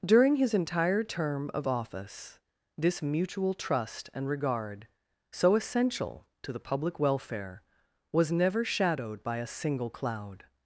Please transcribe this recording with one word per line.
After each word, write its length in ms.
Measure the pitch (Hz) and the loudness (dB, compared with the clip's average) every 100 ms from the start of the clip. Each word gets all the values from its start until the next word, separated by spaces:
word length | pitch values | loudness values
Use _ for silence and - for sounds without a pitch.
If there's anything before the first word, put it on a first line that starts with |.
During 340 | 180 226 262 285 | 8 8 8 4
his 180 | 262 | 4
entire 480 | 202 165 170 175 202 | 2 0 0 2 2
term 480 | 214 - 151 143 147 | -2 -2 -2 -2 -2
of 140 | - 135 | -2 0
office 720 | 123 113 95 101 - - - _ _ _ | -2 -4 -10 -10 -14 -18 -20 _ _ _
this 280 | - 170 180 | 0 0 0
mutual 500 | 143 156 185 - 190 | -2 0 -2 -2 -2
trust 560 | 190 - 131 110 - - | -2 0 0 0 -10 -10
and 120 | - 135 | -6 -4
regard 600 | 143 139 120 107 101 110 _ _ _ _ | -2 -2 -2 -6 -10 -16 _ _ _ _
so 220 | - 180 | 2 4
essential 720 | 214 - 240 247 - 85 57 - _ | 4 2 0 0 0 -6 -6 -18 _
to 100 | - | -8
the 80 | 123 | -8
public 400 | - 139 160 - | -4 -2 -2 2
welfare 640 | 143 135 - 110 98 92 _ _ _ _ _ | 2 2 -2 -8 -8 -12 _ _ _ _ _
was 200 | 160 156 | 2 2
never 340 | 170 185 208 | 4 2 2
shadowed 560 | 233 - 185 151 113 107 | -2 0 0 0 -4 -6
by 160 | - 117 | -4 -4
a 80 | |
single 460 | 120 - 156 139 117 | -6 -4 -2 -2 -4
cloud. 540 | - 123 113 104 95 - _ | -4 -4 -4 -10 -14 -20 _